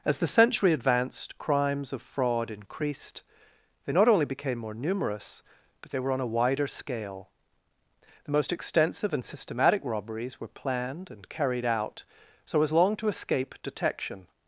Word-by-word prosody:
As - - +2
the - - 0
century 225 -6 +7
advanced 125 -2 0
crimes 140 -1 0
of 130 - -5
fraud 120 -3 -1
increased. 115 +8 -6 0.6
They - - -3
not 200 +6 +6
only 200 -10 +6
became 135 -2 -4
more 110 -2 -7
numerous, 120 - -3 0.4
but - - -17
they - - -2
were 130 +1 -1
on 130 - -1
a 125 - -1
wider 125 +5 +1
scale. 105 -9 -6 1.0
The - - -9
most 150 +2 +2
extensive 170 +3 +1
and 130 -5 -1
systematic 165 - +2
robberies 115 0 -5
were - - -8
planned 130 +7 -5
and 100 -2 -15
carried 125 -5 -1
out 115 -3 -1 0.4
so 150 - +2
as 155 - 0
long 180 +6 +5
to 215 0 -1
escape 135 -9 -1
detection. 95 -2 -4
130 Hz, 155 wpm, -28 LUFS, 115-155 Hz, 1.0 s, century